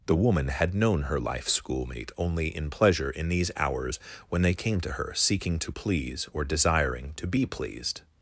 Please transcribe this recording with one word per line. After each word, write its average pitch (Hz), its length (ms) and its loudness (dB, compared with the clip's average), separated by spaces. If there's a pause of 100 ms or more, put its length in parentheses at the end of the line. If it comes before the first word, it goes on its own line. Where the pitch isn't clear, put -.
The 90 80 6
woman 87 320 4
had 80 260 0
known 101 300 2
her 69 160 0
life 62 280 -4
schoolmate 62 680 -4
only 82 380 0
in 76 140 -4
pleasure 82 400 4
in 80 200 -4
these 87 260 2
hours 65 440 -2 (300)
when 87 120 0
they 87 120 4
came 104 280 0
to 67 120 -4
her - 220 -6
seeking 87 440 0
to - 120 -6
please 71 640 -2
or 76 120 -2
desiring 71 720 0
to 85 100 -6
be 127 200 2
pleased. - 560 -8 (200)